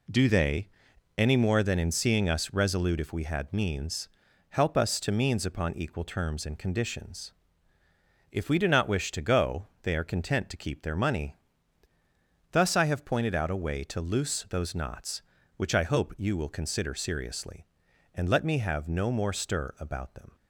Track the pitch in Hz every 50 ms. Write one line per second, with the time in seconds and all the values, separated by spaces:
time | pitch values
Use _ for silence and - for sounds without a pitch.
0 | _ - 104 117 131 123 107 95 76 71 73 82 104 - _ _ _ _ _ -
1 | _ _ _ - 110 123 135 123 117 107 107 107 104 98 95 90 82 85 - -
2 | - 123 113 107 101 87 80 80 - - - 95 101 95 92 92 87 90 85 78
3 | 76 - - 85 76 78 82 69 69 - - 104 107 87 76 67 69 82 - -
4 | - _ _ _ _ _ _ _ _ _ - - 143 156 - 131 117 - - -
5 | - - 101 110 131 139 123 101 90 90 - - 85 85 87 - 82 78 - 85
6 | 82 - - 95 87 80 76 78 - 78 78 - - 95 87 113 117 - - -
7 | - - 87 - - - _ _ _ _ _ _ _ _ _ _ _ _ _ _
8 | _ _ _ _ _ _ - - 101 - 151 175 208 180 156 131 - - 101 92
9 | - - - - 76 - 127 123 80 64 64 92 - _ _ _ - 95 82 78
10 | 82 - - 87 85 - 143 123 - - - - - 80 71 - - 76 78 87
11 | 117 151 127 82 73 69 - _ _ _ _ _ _ _ _ _ _ _ _ _
12 | _ _ _ _ _ _ _ _ _ _ - 165 185 180 - 185 165 151 147 127
13 | - - 131 120 117 113 90 78 78 82 95 98 85 78 73 69 69 - - 87
14 | 85 85 101 127 147 143 - - - - - 90 87 85 - 87 76 62 58 -
15 | - - - - _ _ _ _ _ _ _ - 95 - - - 113 - 143 135
16 | 87 - - - 98 104 104 82 76 73 - - 80 - - - 90 71 67 -
17 | - - 85 69 64 60 - - - - - - - _ _ _ _ _ _ _
18 | _ _ _ - 90 87 110 143 - 160 156 139 110 95 78 76 73 82 82 90
19 | 98 117 127 113 104 101 92 - - - 98 82 67 65 - - 78 71 73 65
20 | 65 - _ - - - _ _ _